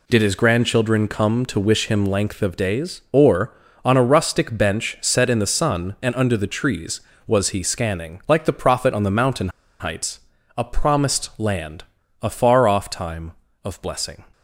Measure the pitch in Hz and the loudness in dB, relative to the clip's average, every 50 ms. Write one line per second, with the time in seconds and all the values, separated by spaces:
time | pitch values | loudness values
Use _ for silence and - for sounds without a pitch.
0 | _ _ 123 113 107 101 95 - 117 113 117 120 120 - - 117 110 110 110 107 | _ _ 2 2 4 2 2 2 2 4 4 4 2 2 2 0 2 2 2 2
1 | 107 101 - - 110 107 113 123 127 - - 107 95 107 107 - - - 113 104 | 0 -2 0 0 0 0 2 0 -2 -2 -2 -2 2 2 2 2 0 -2 0 0
2 | 101 98 98 101 104 104 - - 107 95 87 - 95 92 104 127 165 180 - - | 0 0 0 -2 -2 -4 -4 -4 -4 -4 -4 -4 -4 -2 -2 -4 -6 -8 -12 -16
3 | _ _ - 131 147 127 90 87 107 - _ _ _ _ _ _ _ 127 131 131 | _ _ 4 6 6 6 6 2 -2 -4 _ _ _ _ _ _ _ 2 4 4
4 | 123 120 143 143 - - - - 160 - 110 101 107 101 98 113 - - - - | 4 6 4 4 4 2 -2 -2 -2 -2 0 0 0 0 0 -2 -4 -8 -10 -6
5 | - - - 127 127 127 123 110 101 95 - - 170 151 101 87 87 92 101 _ | -6 -2 0 2 2 2 2 0 0 0 -2 -2 -2 -2 -2 -2 -4 -8 -10 _
6 | - 127 - 131 131 123 120 104 104 - - - - 147 101 82 82 - - - | -6 -4 -2 0 0 0 2 0 -2 -4 -4 -4 -2 -2 -2 -4 -6 -10 -10 -12
7 | _ _ _ _ _ - 110 101 95 - - 98 87 - - - 120 110 98 85 | _ _ _ _ _ 0 0 2 2 0 -4 -4 -4 -6 -4 -4 -4 -4 -4 -6
8 | 82 80 82 92 - - 151 165 160 - - - - 139 127 120 - 135 - 107 | -8 -14 -16 -12 0 0 0 2 2 -2 -4 0 2 2 2 2 2 0 0 2
9 | 104 98 98 113 123 135 123 - 95 87 - _ _ _ _ _ - 82 82 - | 0 0 2 2 0 0 0 -2 -6 -6 -6 _ _ _ _ _ -8 -8 -8 -6
10 | - - - - _ _ _ _ _ _ _ - 120 - - - - 151 147 143 | -10 -10 -10 -14 _ _ _ _ _ _ _ -8 -8 0 0 2 2 4 2 2
11 | 143 131 - - - - - - 107 104 101 87 80 78 78 85 - _ _ _ | 2 0 -2 -4 -6 -10 -8 -4 -2 -2 -2 -2 -6 -10 -14 -16 -20 _ _ _
12 | _ _ _ _ - 107 - - 127 120 123 131 123 104 101 101 - - - - | _ _ _ _ -8 -8 -2 2 4 4 6 6 4 4 2 0 -2 -6 -10 -10
13 | 92 82 82 82 82 82 - _ _ _ _ _ _ 101 92 - - 87 76 - | -8 -8 -8 -10 -12 -12 -14 _ _ _ _ _ _ -12 -12 -8 -10 -8 -6 -6
14 | - - - - - _ _ _ | -10 -10 -10 -18 -20 _ _ _